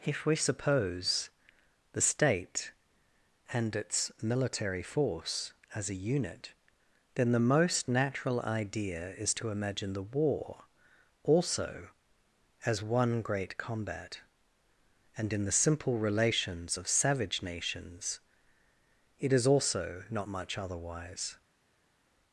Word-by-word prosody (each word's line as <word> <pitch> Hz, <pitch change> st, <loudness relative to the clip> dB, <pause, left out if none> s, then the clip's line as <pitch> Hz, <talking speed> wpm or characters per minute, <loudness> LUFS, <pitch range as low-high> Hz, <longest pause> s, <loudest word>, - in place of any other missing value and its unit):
If 150 Hz, -1 st, -3 dB
we 155 Hz, 0 st, +5 dB
suppose 130 Hz, -, +2 dB, 0.6 s
the -, -, -3 dB
State -, -, +3 dB, 0.8 s
and 115 Hz, -3 st, -1 dB
its 105 Hz, -, 0 dB
military 110 Hz, -5 st, -1 dB
force 110 Hz, -, -2 dB, 0.2 s
as 105 Hz, -2 st, -3 dB
a 95 Hz, -1 st, -7 dB
unit, 125 Hz, +4 st, -3 dB, 0.6 s
then 120 Hz, -1 st, +3 dB
the 120 Hz, +1 st, +5 dB
most 165 Hz, -2 st, +4 dB
natural 130 Hz, -1 st, +1 dB
idea 100 Hz, -5 st, -4 dB
is 105 Hz, -2 st, +1 dB
to 115 Hz, -, -4 dB
imagine 100 Hz, -1 st, -4 dB
the 100 Hz, -, -5 dB
War 140 Hz, +10 st, -1 dB, 0.6 s
also 170 Hz, +4 st, +2 dB, 0.8 s
as 115 Hz, -3 st, +1 dB
one 115 Hz, +1 st, +1 dB
great 100 Hz, -3 st, -4 dB
combat, 110 Hz, -6 st, -7 dB, 1.0 s
and 110 Hz, -1 st, -3 dB
in 105 Hz, -1 st, 0 dB
the 100 Hz, -, -2 dB
simple 140 Hz, -6 st, +4 dB
relations 105 Hz, -5 st, +1 dB
of 90 Hz, +2 st, -11 dB
savage 135 Hz, -9 st, +3 dB
nations 85 Hz, -1 st, -5 dB, 1.0 s
it 140 Hz, -1 st, +1 dB
is 130 Hz, -1 st, +5 dB
also 135 Hz, -9 st, +3 dB
not 105 Hz, -3 st, -4 dB
much 95 Hz, -2 st, -6 dB
otherwise. 85 Hz, -1 st, -7 dB
110 Hz, 110 wpm, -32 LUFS, 95-130 Hz, 1.0 s, we